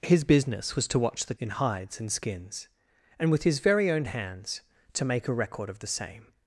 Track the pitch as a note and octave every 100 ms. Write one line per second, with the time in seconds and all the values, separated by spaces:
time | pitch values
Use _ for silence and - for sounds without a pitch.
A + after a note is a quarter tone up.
0 | - F3 D3 C#3+ C3+ G2+ - - - C3
1 | A#2 - - A#2+ A2+ G2 A#2+ F#2+ F#2+ -
2 | A2 - A2 F#2 F#2 - - _ _ _
3 | _ - E3 D3+ F3 C#3+ G3 G#3 G3 D#3
4 | B2+ B2 F#2+ F#2 F#2+ - _ _ _ -
5 | C3+ B2 - A#2 G#2+ - G2+ G2+ G#2+ -
6 | G#2 G#2 - _